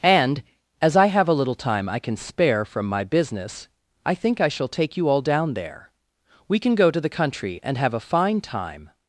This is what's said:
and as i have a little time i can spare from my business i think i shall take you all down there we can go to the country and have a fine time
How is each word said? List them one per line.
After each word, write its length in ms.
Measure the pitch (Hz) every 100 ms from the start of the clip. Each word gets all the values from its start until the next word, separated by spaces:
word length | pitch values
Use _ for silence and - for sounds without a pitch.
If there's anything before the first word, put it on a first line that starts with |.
and 400 | 180 190 131 143 - _ _ _
as 140 | 160
i 120 | 180 202
have 220 | 196 175
a 40 |
little 220 | 151 127
time 320 | 120 127 104 98
i 120 | 117
can 180 | - 110
spare 480 | - - 165 107
from 200 | 104 110 101
my 160 | 101
business 640 | 101 165 151 104 95 - - _ _ _
i 100 | -
think 260 | 180 226 240
i 60 | 156
shall 220 | - 135
take 280 | - 156 -
you 100 | 160
all 140 | 139
down 320 | 139 147 160
there 380 | 104 82 71 - _ _ _ _ _ _
we 120 | 208
can 160 | 247
go 160 | 226 175
to 100 | 165
the 80 | 151
country 520 | - 151 - 101 87
and 160 | - 131
have 160 | 135
a 60 | 113
fine 400 | - 165 190 214
time 500 | - 107 85 73 76 _